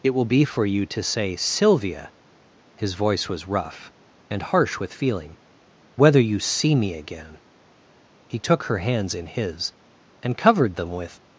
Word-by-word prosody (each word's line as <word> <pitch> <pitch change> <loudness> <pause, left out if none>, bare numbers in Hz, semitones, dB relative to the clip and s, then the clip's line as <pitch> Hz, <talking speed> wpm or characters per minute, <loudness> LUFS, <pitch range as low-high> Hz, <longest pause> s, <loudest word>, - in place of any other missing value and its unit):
"It 135 - +3
will 130 -1 0
be 130 +6 +4
for 115 -5 -2
you 100 0 -1
to - - -6
say, 100 -5 -1
Sylvia," 140 - +1 0.6
his 100 -4 -4
voice 105 -1 0
was - - -7
rough - - -6 0.4
and - - -4
harsh - - +1
with - - -7
feeling, 105 - -4 0.6
"whether 145 +1 +8
you 110 -5 +2
see 155 +9 +2
me 105 - +1
again." 80 0 -14 0.9
He 115 - -6
took 170 +9 +2
her 115 - -2
hands 105 -1 -2
in 85 - -8
his 80 - -5 0.5
and 125 0 -4
covered 140 - +4
them 85 +1 -6
with 90 -1 -9
105 Hz, 165 wpm, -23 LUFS, 90-130 Hz, 0.9 s, whether